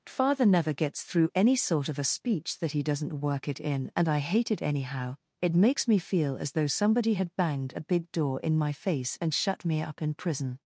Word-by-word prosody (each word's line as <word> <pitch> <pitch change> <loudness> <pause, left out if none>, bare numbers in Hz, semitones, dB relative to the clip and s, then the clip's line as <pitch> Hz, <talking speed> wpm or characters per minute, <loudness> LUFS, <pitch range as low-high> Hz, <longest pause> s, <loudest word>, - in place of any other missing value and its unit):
"Father 265 0 +1
never 175 -6 +4
gets 145 0 -2
through 165 -2 +2
any 220 +8 +5
sort 160 - +1
of 150 - -4
a 145 - -2
speech 175 - -1
that 165 -4 -2
he 145 -1 -1
doesn't 150 0 -3
work 145 -1 -2
it 145 -1 -4
in 145 -4 -3
and 170 -1 +2
I 150 -1 +2
hate 210 +11 0
it, 215 - -1
anyhow! 130 -3 -3 0.3
It 175 -1 +1
makes 235 +10 +4
me 220 -3 +6
feel 165 -7 -1
as 145 - -4
though 155 -1 0
somebody 220 - +2
had 185 -2 -3
banged 140 -8 -1
a - - -5
big 170 +1 -2
door 140 -5 -1
in 160 -1 +1
my 150 -1 +1
face 140 -4 -3
and 165 -3 -1
shut 190 +5 0
me 160 -2 0
up 155 0 -8
in 150 -1 -1
prison." 145 -6 -4
155 Hz, 230 wpm, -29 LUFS, 145-185 Hz, 0.3 s, me